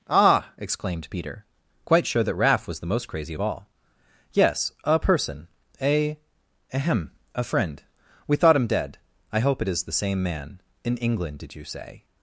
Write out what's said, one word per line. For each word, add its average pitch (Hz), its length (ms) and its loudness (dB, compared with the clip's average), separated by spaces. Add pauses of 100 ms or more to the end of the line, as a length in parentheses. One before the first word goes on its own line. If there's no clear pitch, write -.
"Ah!" 180 480 4
exclaimed 90 540 -4
Peter, 85 340 -8 (400)
quite 165 220 4
sure 117 160 0
that 98 100 0
Raff 110 340 2
was 85 120 -6
the 85 100 -6
most 113 180 -2
crazy 78 280 -8
of 76 80 -6
all. 101 280 -4 (600)
"Yes, 131 400 2 (140)
a 156 120 2
person. 82 520 -2 (320)
A 151 360 0 (560)
ahem 135 380 0 (240)
a 123 80 -2
friend. 95 400 -2 (420)
We 147 120 2
thought 165 180 8
him 127 120 2
dead. 80 320 -2 (340)
I 110 80 2
hope 131 200 0
it 95 60 0
is 87 160 -2
the - 80 -8
same 98 320 0
man. 78 380 -6 (240)
In 120 100 0
England, 92 440 -2
did 73 140 -12
you 73 120 -14
say?" 50 400 -14 (180)